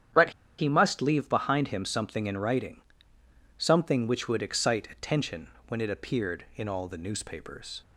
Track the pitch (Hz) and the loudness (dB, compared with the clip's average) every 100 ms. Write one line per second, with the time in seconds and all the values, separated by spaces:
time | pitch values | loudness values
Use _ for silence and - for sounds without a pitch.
0 | _ 156 170 - _ - 151 151 196 - | _ 4 4 0 _ -2 2 4 4 2
1 | 131 151 - 120 - 139 135 101 95 117 | 2 2 2 0 2 0 0 -2 -2 -4
2 | 107 110 104 98 104 127 101 - _ _ | -2 -4 -2 -2 0 0 -2 -14 _ _
3 | _ - - - - - - 165 165 135 | _ -20 -20 -20 -20 -4 4 4 4 0
4 | 113 123 - 113 104 - 131 110 - - | 2 0 0 -2 -2 0 2 0 -2 -14
5 | - 151 - 82 78 - - 113 110 98 | -2 -2 -2 -8 -12 -20 -8 -4 -4 -4
6 | - 127 98 85 - - 104 95 92 87 | -2 -2 0 -4 -10 -8 -4 -4 -6 -8
7 | 90 104 - 78 71 69 - - - | -6 -6 -8 -12 -12 -14 -14 -16 -16